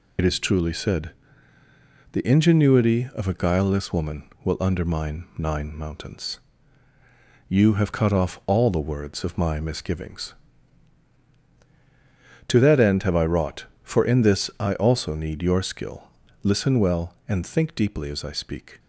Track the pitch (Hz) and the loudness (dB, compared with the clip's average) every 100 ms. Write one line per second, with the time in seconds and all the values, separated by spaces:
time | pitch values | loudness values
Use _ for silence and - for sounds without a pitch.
0 | _ - 90 - - 95 85 85 - 87 | _ 0 0 0 0 0 0 -2 -2 -2
1 | 80 _ _ _ _ _ _ _ _ _ | -4 _ _ _ _ _ _ _ _ _
2 | _ - - 147 160 165 143 131 117 117 | _ -4 2 4 4 6 6 6 4 0
3 | 127 - 95 90 87 90 98 98 - 87 | -2 -4 -4 -2 0 2 2 0 -2 -4
4 | 78 76 - - 98 - 92 90 85 80 | -4 -8 -14 -6 -4 0 0 0 -2 -2
5 | 78 78 85 - 78 76 76 76 78 73 | -4 -8 -12 -6 -4 -4 -6 -10 -12 -12
6 | - 52 - - _ _ _ _ _ _ | -16 -14 -14 -14 _ _ _ _ _ _
7 | _ _ _ _ _ 95 107 101 104 - | _ _ _ _ _ 4 4 4 -2 0
8 | 107 98 90 - - 104 120 85 76 73 | 2 2 0 -4 0 2 2 0 -4 -8
9 | 73 - 90 - 85 76 78 76 - 80 | -8 -8 -6 -2 -2 -2 -6 -8 -6 -6
10 | - - - - _ _ _ _ _ _ | -8 -14 -16 -18 _ _ _ _ _ _
11 | _ _ _ _ _ _ _ _ _ _ | _ _ _ _ _ _ _ _ _ _
12 | _ _ _ - - 120 135 143 107 95 | _ _ _ -20 0 4 6 6 4 4
13 | 95 85 82 85 73 - - _ - 123 | 2 2 2 0 -2 -8 -20 _ -2 0
14 | - 127 107 98 - - 101 - 110 127 | 2 4 4 2 -2 -6 -6 0 0 0
15 | - 78 78 76 87 92 92 - 50 - | -4 -6 -6 -2 0 0 -2 -10 -12 -12
16 | - _ _ _ 98 98 139 127 92 85 | -20 _ _ _ -2 0 0 2 2 0
17 | 85 _ - 98 82 - 156 - 104 - | -4 _ -6 -4 -2 -2 -2 -2 -2 -2
18 | 73 73 73 - - 67 - - | -8 -8 -8 -12 -10 -12 -12 -20